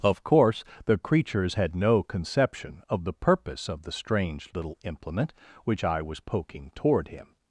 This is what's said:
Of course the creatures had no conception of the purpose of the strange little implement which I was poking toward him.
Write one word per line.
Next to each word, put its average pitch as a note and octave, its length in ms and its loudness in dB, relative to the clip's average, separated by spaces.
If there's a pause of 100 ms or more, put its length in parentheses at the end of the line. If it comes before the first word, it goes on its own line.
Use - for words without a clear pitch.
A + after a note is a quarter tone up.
Of G3 200 2
course A#2+ 400 4 (220)
the G#2+ 120 4
creatures G2+ 580 0
had F2 200 0
no G2+ 280 4
conception - 880 -2
of F#2+ 140 -2
the F2+ 100 -4
purpose - 560 0
of D#2+ 140 -8
the - 80 -10
strange F2+ 640 -4
little E2 280 -6
implement F2 500 -4 (300)
which A2 200 -2
I E2 180 0
was D#2 180 -8
poking D2+ 560 -8
toward B2 340 0
him. - 260 -18 (160)